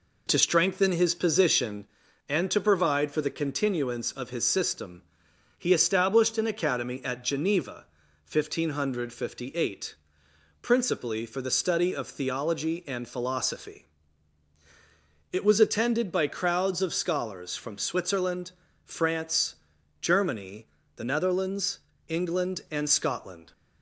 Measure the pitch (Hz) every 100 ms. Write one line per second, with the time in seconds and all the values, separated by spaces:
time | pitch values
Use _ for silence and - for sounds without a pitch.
0 | _ _ - 139 - 165 185 185 196 170
1 | 175 - 175 151 180 - 113 104 98 _
2 | _ _ - 151 190 208 208 185 165 143
3 | 147 156 139 - 143 135 208 180 127 120
4 | 117 139 123 123 - 190 - - 98 87
5 | _ _ _ _ _ _ 170 170 - 190
6 | 190 220 220 - 220 214 151 123 120 127
7 | 135 123 - 139 180 202 107 87 - _
8 | _ _ _ 151 147 - 165 143 139 123
9 | 120 - 123 - 123 170 131 98 - -
10 | _ _ _ _ _ _ - 247 226 123
11 | 123 110 113 135 127 - - 170 180 143
12 | 127 - 131 131 151 160 160 165 - 123
13 | 120 131 123 131 - 104 - - _ _
14 | _ _ _ _ _ _ _ - - _
15 | _ _ _ 180 190 208 220 202 240 233
16 | 202 180 151 - 180 175 190 180 185 -
17 | - 151 117 95 90 - 120 101 - 185
18 | - 196 180 180 175 - _ _ - -
19 | 160 165 160 - - - _ _ _ _
20 | - 185 190 113 95 104 - _ _ -
21 | 117 147 180 185 190 196 - - _ _
22 | - 165 180 180 180 185 - 151 147 -
23 | 151 120 101 85 80 _ _ _